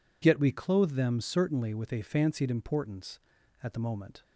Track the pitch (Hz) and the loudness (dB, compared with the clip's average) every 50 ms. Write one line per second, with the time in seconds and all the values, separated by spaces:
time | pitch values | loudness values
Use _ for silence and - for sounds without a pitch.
0 | _ _ _ _ - 160 156 135 143 135 - - - - 185 196 202 160 139 131 | _ _ _ _ 6 6 6 6 2 0 0 0 -2 2 2 4 2 2 2 0
1 | 131 123 120 117 - - - 180 180 175 156 127 117 107 107 110 113 - 131 113 | 0 0 0 -2 -4 -2 0 0 0 0 0 -2 -2 -2 -4 -4 -4 -4 -6 -6
2 | 101 - - 151 151 156 151 - 143 123 123 117 - - 151 151 - 107 98 95 | -6 -2 0 2 2 2 2 0 -2 -2 -2 -4 -2 -2 -4 -4 -4 -6 -10 -12
3 | 90 - - - _ _ _ _ _ _ _ _ - 117 - 120 113 117 113 104 | -12 -14 -16 -18 _ _ _ _ _ _ _ _ -12 -8 -6 -4 -4 -4 -4 -6
4 | 98 - - - _ _ _ | -8 -12 -16 -20 _ _ _